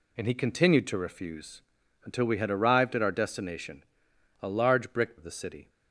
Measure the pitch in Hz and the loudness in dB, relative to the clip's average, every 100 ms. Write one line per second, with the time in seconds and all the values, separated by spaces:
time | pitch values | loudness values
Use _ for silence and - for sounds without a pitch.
0 | _ - 110 123 127 - 180 147 - 98 | _ -6 -4 -2 -2 4 4 4 2 -6
1 | 90 - 87 80 - - _ _ _ _ | -6 -8 -10 -10 -14 -20 _ _ _ _
2 | - 123 117 104 104 98 113 127 127 120 | -8 -2 0 0 0 2 4 4 2 0
3 | 104 90 107 - 92 82 - 71 _ _ | 0 0 -4 -4 -8 -8 -12 -16 _ _
4 | _ _ _ _ 101 104 123 127 110 117 | _ _ _ _ -6 0 4 4 2 -2
5 | 117 - 82 - 90 71 - _ _ | -2 -4 -14 -10 -10 -12 -20 _ _